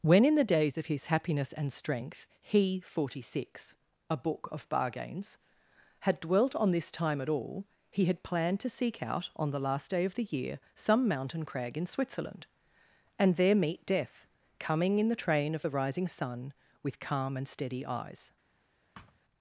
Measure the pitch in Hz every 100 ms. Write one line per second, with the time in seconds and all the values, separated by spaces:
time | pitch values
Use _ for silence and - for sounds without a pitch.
0 | 151 180 269 302 240 160 151 160 - 147
1 | - 160 - 147 135 - 143 - - 123
2 | 135 - - _ - 208 190 185 - -
3 | 139 135 117 147 - - - - _ _
4 | _ 151 165 - - 143 - 131 127 123
5 | 120 143 202 - _ _ _ _ _ _
6 | - 170 160 190 185 - 208 170 - -
7 | 165 147 135 147 - 143 - _ _ -
8 | 180 180 - 175 170 196 247 - 240 -
9 | 113 139 170 - 147 139 135 139 - 180
10 | 185 208 220 135 127 139 _ - - 226
11 | 247 139 135 165 156 135 123 147 180 -
12 | 262 - - - - _ _ _ _ _
13 | _ - 196 170 185 208 156 175 - 190
14 | 120 - _ _ _ _ - 160 185 202
15 | 220 233 - 151 147 160 160 139 135 135
16 | 180 - 131 120 135 - _ _ 143 -
17 | - 139 135 135 135 - 131 127 131 120
18 | 98 - - _ _ _ _ _ _ -
19 | - _ _ _